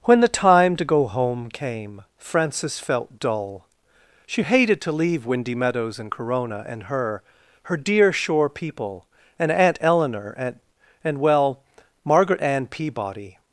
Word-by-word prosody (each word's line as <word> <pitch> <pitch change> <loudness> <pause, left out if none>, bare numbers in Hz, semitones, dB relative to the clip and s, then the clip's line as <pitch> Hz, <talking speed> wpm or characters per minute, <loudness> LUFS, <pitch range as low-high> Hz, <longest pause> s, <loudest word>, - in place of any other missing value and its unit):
When 240 0 +8
the 235 -3 +3
time 180 -2 +7
to 175 - -2
go 150 -3 +3
home 125 -1 -3
came 110 -6 -9 0.2
Frances 160 -4 -2
felt - - -4
dull. 100 -3 -5 0.6
She 230 - -2
hated 235 -2 +4
to 165 - -3
leave 160 -3 -1
Windy 125 -1 -3
Meadows 120 -3 -2
and 110 -2 -12
Corona 120 -3 -5
and 115 -2 -11
her 120 -8 -4 0.4
her 175 - -3
dear 205 +5 +4
shore 155 -3 +1
people 100 - -9 0.3
and 160 -1 +1
Aunt 180 0 +4
Eleanor 145 -11 +1
and 125 -2 -7 0.4
and 155 -3 -3
well, 140 -3 +3 0.5
Margaret 185 +5 +4
Ann 135 -3 -1
Peabody. 100 - -8
140 Hz, 145 wpm, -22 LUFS, 115-170 Hz, 0.6 s, When